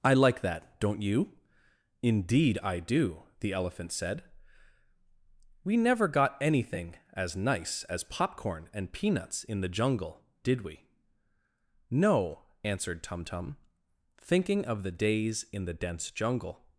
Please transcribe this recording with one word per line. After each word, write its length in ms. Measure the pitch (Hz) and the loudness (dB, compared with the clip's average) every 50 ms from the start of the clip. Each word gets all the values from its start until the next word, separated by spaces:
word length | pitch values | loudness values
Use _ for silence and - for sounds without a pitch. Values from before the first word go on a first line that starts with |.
| - | 6
"I 100 | 131 135 | 6 6
like 280 | 131 135 127 120 - | 8 8 6 6 4
that, 380 | - 92 82 80 - - _ _ | -2 -2 -4 -4 -10 -16 _ _
don't 220 | 107 101 107 - | 0 0 0 0
you?" 360 | 104 98 104 127 202 - - - _ _ _ _ _ _ _ _ _ _ _ _ | 0 0 2 2 0 -2 -6 -20 _ _ _ _ _ _ _ _ _ _ _ _
"Indeed 560 | - 120 110 104 92 87 117 143 165 135 95 - - | 2 4 4 4 2 4 4 4 4 4 2 2 -2
I 160 | 98 90 90 | -4 -4 -4
do," 440 | 82 - 117 156 151 92 80 - - - _ _ | -2 0 2 2 2 0 -2 -8 -18 -20 _ _
the 140 | - 104 92 | -6 -4 -2
elephant 380 | 92 90 87 - - 85 85 | -2 -2 -4 -6 -8 -10 -8
said. 320 | - - 85 87 101 - - - - - - - - - - - _ _ _ _ _ _ _ _ _ _ _ _ - - - - - _ - | -6 -6 -4 -4 -6 -6 -10 -16 -20 -20 -20 -20 -20 -20 -20 -20 _ _ _ _ _ _ _ _ _ _ _ _ -20 -20 -20 -20 -20 _ -2
"We 140 | 180 220 | 0 2
never 300 | 233 226 240 254 226 214 | 4 4 4 4 4 2
got 340 | 165 143 147 139 135 - - | 2 4 4 4 4 2 0
anything 540 | 139 156 156 131 110 - - 92 85 85 82 - _ _ - | 2 4 4 4 2 0 -6 -8 -8 -10 -14 -18 _ _ -6
as 220 | 95 92 87 85 | -4 -4 -4 -2
nice 480 | 92 98 131 131 87 80 - - - - | -2 0 0 0 0 -2 -6 -8 -8 -6
as 200 | - 90 85 - | -6 -6 -6 -6
popcorn 680 | _ - - 180 196 - - - 107 85 78 80 - - | _ -4 -4 -4 -4 -4 -6 -6 -6 -6 -6 -10 -10 -8
and 180 | 104 95 - | -8 -8 -6
peanuts 520 | - - - 214 185 104 85 - - - - | -6 -2 0 0 0 0 -2 -6 -10 -10 -8
in 180 | - 110 98 | -6 -4 -4
the 80 | 95 90 | -2 -2
jungle, 560 | 87 104 117 135 131 104 82 80 - - _ _ _ _ _ | 0 0 0 2 0 0 -4 -8 -10 -16 _ _ _ _ _
did 180 | - 131 123 | 0 0 0
we?" 260 | 101 80 73 - _ _ _ _ _ _ _ _ _ _ _ _ _ _ _ _ _ _ _ _ _ _ | -2 -10 -12 -14 _ _ _ _ _ _ _ _ _ _ _ _ _ _ _ _ _ _ _ _ _ _
"No," 560 | 117 139 190 214 185 117 92 82 73 - - _ _ _ - | 0 4 4 6 4 4 2 -2 -4 -12 -18 _ _ _ -2
answered 400 | 107 101 92 - 92 87 82 - | -2 -2 -2 -4 -6 -6 -8 -8
Tum 220 | - 87 87 82 | -8 -8 -8 -6
Tum, 320 | - - 87 - 139 147 - _ _ _ _ _ _ _ _ _ _ _ | -6 -8 -8 -8 -8 -10 -14 _ _ _ _ _ _ _ _ _ _ _
thinking 480 | _ - - 170 185 180 - 202 202 - | _ -2 0 2 2 2 0 -2 -2 0
of 180 | 120 113 104 95 | -2 -4 -4 -4
the 80 | 98 | -6
days 520 | 87 85 107 107 107 110 110 113 110 - - _ | -2 0 2 2 2 2 0 -2 -2 -4 -8 _
in 140 | - 101 92 | -8 -6 -4
the 80 | 87 | -4
dense 380 | 82 - - 87 85 82 - - | -4 -4 -4 -6 -4 -6 -8 -10
jungle. 560 | - - 107 117 127 120 90 85 85 - - _ _ | -6 -4 -2 -2 -2 -2 -6 -8 -12 -14 -18 _ _